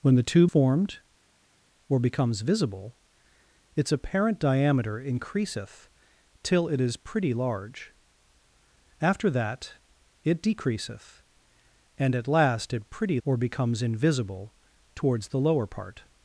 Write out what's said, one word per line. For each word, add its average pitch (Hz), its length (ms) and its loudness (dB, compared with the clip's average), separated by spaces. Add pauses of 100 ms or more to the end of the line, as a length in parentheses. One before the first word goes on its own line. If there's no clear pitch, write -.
When 131 140 6
the 123 80 4
tube 175 280 6
formed, 156 540 2 (880)
or 135 100 2
becomes 120 440 0
visible, 117 520 -2 (800)
its 147 160 -2
apparent 196 480 0
diameter 135 640 2
increaseth 131 880 -6 (560)
till 175 240 2
it 139 140 0
is 123 160 0
pretty 185 360 -2
large; 113 600 -6 (1040)
after 190 300 2
that 120 460 -4 (500)
it 165 160 0
decreaseth, 120 800 -4 (760)
and 131 160 2
at 120 140 -2
last 139 460 2
it 110 120 -4
pretty 190 400 -2
or 131 140 0
becomes 117 420 0
invisible 113 720 -2 (420)
towards 120 340 -2
the 135 120 -2
lower 143 260 2
part. 95 360 -12 (220)